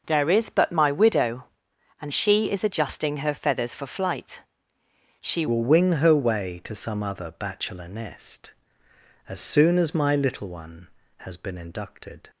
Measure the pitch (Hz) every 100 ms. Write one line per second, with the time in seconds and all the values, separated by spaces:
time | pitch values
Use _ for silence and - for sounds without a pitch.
0 | - 156 147 202 220 - - 170 147 147
1 | 220 165 120 120 - _ _ _ _ _
2 | 147 - - 208 220 190 214 185 143 -
3 | 151 147 151 143 151 131 123 - 135 -
4 | 190 135 - - _ _ _ _ _ _
5 | _ _ - 170 151 117 117 165 185 156
6 | 160 151 120 107 92 87 - 110 - 104
7 | 104 98 82 - 101 92 - 92 87 104
8 | 107 - - - - _ _ _ _ _
9 | _ _ - 98 - 151 160 180 165 156
10 | 143 143 135 - 98 85 80 82 87 -
11 | _ _ - 90 98 90 85 95 101 -
12 | - 78 - _